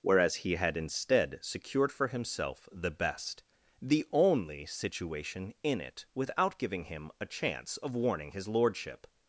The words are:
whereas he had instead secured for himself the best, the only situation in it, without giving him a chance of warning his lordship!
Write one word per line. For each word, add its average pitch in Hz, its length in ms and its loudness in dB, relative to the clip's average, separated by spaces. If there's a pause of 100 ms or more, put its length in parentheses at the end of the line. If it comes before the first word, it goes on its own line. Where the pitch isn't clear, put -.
whereas 92 360 6
he 90 180 0
had 82 220 0
instead 80 640 0
secured - 500 0
for 135 160 -2
himself 117 640 -6
the 85 200 -4
best, - 520 -4 (380)
the 147 300 4
only 101 540 4
situation 90 880 -6 (100)
in 135 160 0
it, - 340 -10
without 165 440 0
giving 92 280 -2
him 78 340 -10
a 104 60 -4
chance 71 520 -4
of 131 180 -6
warning 90 360 0
his 95 160 -8
lordship! 110 600 2 (200)